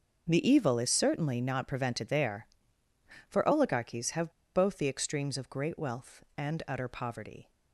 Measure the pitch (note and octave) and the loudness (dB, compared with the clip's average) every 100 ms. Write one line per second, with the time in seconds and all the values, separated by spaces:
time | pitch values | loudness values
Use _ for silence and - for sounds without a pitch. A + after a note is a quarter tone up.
0 | _ _ - E3 A3 C#4+ F3 A#2+ B2 - | _ _ 2 2 6 6 6 2 2 2
1 | B3 D#4+ D3+ A#2+ B2+ C3 - C3 B2+ A#2 | 2 2 0 0 -2 -2 -4 -2 -2 -2
2 | A2 D3 B2+ G#2 - _ _ _ _ _ | -2 0 0 -4 -14 _ _ _ _ _
3 | _ - _ - - D4+ C4 B2 A#2 A#2 | _ -20 _ 0 2 4 4 2 -2 -6
4 | A#2+ D#3+ E3+ _ _ - G3 - C#3+ - | -4 -4 -6 _ _ 2 2 2 -2 -2
5 | - D3 C#3+ C3 B2+ C3+ D3 - C#3+ A2+ | -4 -2 -2 -4 -8 -6 -6 -4 -4 -6
6 | - - - - D3 D#3+ - C3 B2+ - | -10 -20 -16 -8 -4 -4 -6 -6 -6 -6
7 | A#2+ A2+ G#2 G#2+ - _ _ | -8 -8 -12 -16 -20 _ _